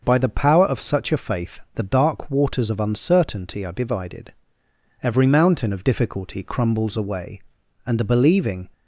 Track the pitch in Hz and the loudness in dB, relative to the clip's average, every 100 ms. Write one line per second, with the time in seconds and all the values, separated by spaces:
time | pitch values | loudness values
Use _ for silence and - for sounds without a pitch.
0 | - 127 - - 143 160 190 135 - 143 | 2 0 0 2 4 4 4 0 -2 -2
1 | - 151 - 92 87 - - - 98 131 | -2 -4 -2 -6 -6 -12 -12 -8 0 2
2 | 151 - - 139 143 - 107 104 104 104 | 2 -2 -4 0 0 0 -2 -2 -2 -2
3 | - 180 156 101 90 101 92 90 120 107 | 2 2 2 -4 -8 -8 -8 -6 -4 -4
4 | 90 - - - _ _ _ _ _ _ | -6 -12 -16 -20 _ _ _ _ _ _
5 | 127 120 131 147 175 175 110 98 - - | 0 4 4 6 4 2 -2 0 0 0
6 | 120 101 95 101 - - 117 110 110 110 | -2 -4 -8 -10 -6 -2 0 0 -2 -4
7 | 101 92 87 98 - _ _ _ - 113 | -4 -6 -8 -16 -20 _ _ _ -4 -2
8 | 104 123 143 190 127 92 90 _ | 2 4 4 4 0 -6 -12 _